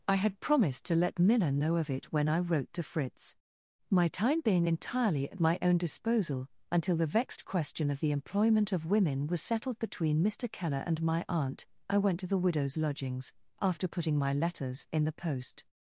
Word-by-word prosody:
I 195 - +4
had 200 0 0
promised 220 - +2
to 170 - +1
let 175 +1 +1
Minna 190 - +5
know 150 +4 +1
of 160 -3 -1
it 130 -1 -5
when 150 -1 +1
I 155 +2 +2
wrote 170 -6 -1
to 170 - -3
Fritz. 150 -5 -5 0.5
My 180 -3 +4
time 250 - +1
being 180 - +3
entirely 165 - 0
at 195 - -15
my 165 +1 +3
own 180 0 +4
disposal, 170 - 0 0.2
until 175 +1 +2
the 165 0 +2
vexed 220 - -1
question 155 -4 -1
of 140 - -4
the 150 0 +1
employment 210 +8 +2
of 165 -4 -2
women 155 -9 +2
was 170 0 +1
settled 230 - 0
between 160 -8 0
Mister 215 +5 +1
Keller 160 -10 -3
and 165 -1 -1
my 165 +1 0
aunt, 145 -6 -2 0.2
I 200 - +2
went 195 -4 +2
to 185 - -5
the 195 - +1
widow's 160 -6 0
lodgings, 135 -4 -2 0.3
after 185 -2 0
putting 165 -4 -1
my 140 0 +1
letters 140 -4 -2
in 155 -1 +2
the 155 - -1
post. 145 -7 -5
170 Hz, 195 wpm, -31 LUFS, 150-195 Hz, 0.5 s, Minna